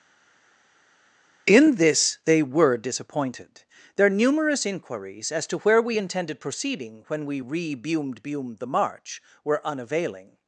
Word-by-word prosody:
In 270 +7 +8
this 160 -2 +4
they 160 -1 +5
were 135 -2 +3
disappointed. 130 +2 -7 0.3
Their 200 0 +6
numerous 275 +5 +2
inquiries 110 - -7
as 160 0 -3
to 175 - -4
where 215 +8 +5
we 230 -2 -2
intended 180 -6 -4
proceeding 135 - -7
when 155 -1 -6
we 140 -1 -6
re 150 +4 -6
Bumed 140 -3 -5
Bumed 135 -7 -9
the - - -9
march - - -3 0.2
were 150 0 0
unavailing. 140 - -6
155 Hz, 130 wpm, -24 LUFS, 130-195 Hz, 0.3 s, In